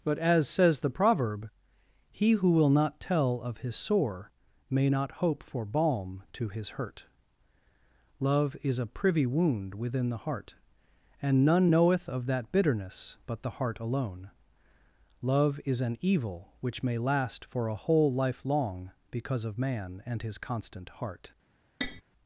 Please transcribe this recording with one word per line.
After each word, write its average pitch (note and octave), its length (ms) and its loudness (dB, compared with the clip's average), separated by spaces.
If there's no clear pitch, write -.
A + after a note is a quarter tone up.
But D3+ 140 0
as E3 300 4
says E3+ 320 4
the C#3+ 100 0
proverb B2 600 0
he G#3+ 180 4
who F#3 200 4
will D#3+ 180 6
not D3 300 4
tell C3 420 0
of A#2 180 -8
his B2 160 -6
sore, B2 560 -2
may C3+ 200 2
not C#3 240 -2
hope E3 300 -2
for A#2 220 -6
balm G2+ 580 -2
to A#2 160 -6
his G#2 220 -8
hurt. - 340 -10
Love C#3+ 420 0
is C3 180 0
a B2 60 -2
privy D#3+ 400 0
wound B2 480 0
within B2 360 -4
the A#2 100 -4
heart, - 360 -8
and C3+ 240 4
none F3 260 6
knoweth E3+ 400 4
of B2+ 160 -6
that B2+ 260 -4
bitterness A#2+ 760 -2
but A#2 160 -6
the - 160 -6
heart A#2+ 200 -4
alone. A2 520 -4
Love C#3+ 460 0
is B2+ 160 0
an A#2 180 -2
evil A#2 600 -2
which B2+ 220 -4
may A#2+ 140 0
last C3 480 -2
for A#2+ 220 -4
a A2 80 -2
whole D#3 360 2
life B2+ 320 -2
long, G#2 480 -4
because A#2+ 340 -4
of G#2+ 140 -4
man G#2 480 -4
and A#2+ 160 -4
his A2 160 -6
constant G#2 500 -8
heart. - 440 -10